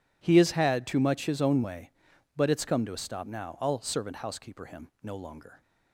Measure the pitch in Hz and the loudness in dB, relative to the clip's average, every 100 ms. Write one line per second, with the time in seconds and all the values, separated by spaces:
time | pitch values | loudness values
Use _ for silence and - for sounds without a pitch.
0 | _ _ - 170 170 165 151 127 123 143 | _ _ 6 8 8 4 2 2 0 2
1 | 135 135 - 143 139 139 107 87 - _ | 2 2 -2 0 2 2 0 -6 -14 _
2 | _ _ _ - 143 147 - 135 107 90 | _ _ _ -2 0 2 0 -2 -2 -6
3 | - 98 92 110 90 - 135 135 - 139 | -8 -8 -8 -8 -10 -4 -2 -2 -4 -6
4 | 101 87 110 - - - 92 82 80 _ | -6 -8 -10 -10 -14 -16 -16 -16 -18 _
5 | 104 98 85 78 - - _ _ _ | -12 -10 -10 -14 -20 -20 _ _ _